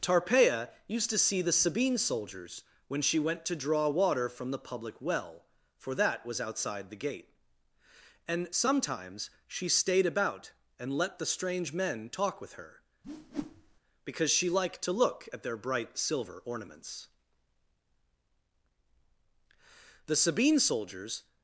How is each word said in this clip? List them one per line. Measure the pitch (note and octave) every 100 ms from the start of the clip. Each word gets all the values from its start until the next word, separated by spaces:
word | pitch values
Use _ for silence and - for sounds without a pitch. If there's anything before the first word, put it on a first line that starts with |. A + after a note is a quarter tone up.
Tarpeia | - F3+ - B3+ G3+ A#2 A#2 - -
used | A3 -
to | G#3+
see | - G3
the | E3+
Sabine | - E3+ F3+ C4 B3
soldiers | - A#2+ G#2 F#2+ F2 - _ _ _
when | C#3+
she | C#3+ E3
went | D3+ E3
to | -
draw | E3+ C#3 D#3 D3+
water | D3 F#3+ C3+ B2
from | - B2+
the | C3+
public | - A#2+ A2+ -
well, | D3 D#3 F2+ E2 _ _ _ _
for | -
that | C3+ G3 A#2
was | A#2+ A#2
outside | A2 A2 A#2+ G2+ F#2+
the |
gate. | G2+ C#3 G2 - _ _ _ _ _ _ - - _ -
And | E3+ F3
sometimes | - B3 C#4 - A#2 F#2 G2+ - _
she | _ - F3
stayed | - - F#3
about | F3+ D3+ F#3 F#2+ - _ _ _
and | B2 C#3
let | F#3+ -
the |
strange | D#3+ - F#3 F3+ D#3
men | E3 F#3 A#2 A2+
talk | - G3 -
with | G2
her, | - D#2+ - _ _ - D4+ - D4 - - - _ _ _
because | - - D#3
she | - F3+
liked | F#3 F3+ -
to | -
look | G3 A#3 - -
at | A#2+
their | B2+ A2+
bright | A#2+ B2+ A2+ -
silver | - D3 F#2+ F2 B2
ornaments. | A#2+ F#2 D#2 - - - _ _ _ _ _ _ _ _ _ _ _ _ _ _ _ _ _ _ _ _ _ _ _ _ _ - - - - -
The | D3+
Sabine | E3+ D#3 C#4 D4+
soldiers | - A#2+ F#2+ F#2+ G#2 - _ _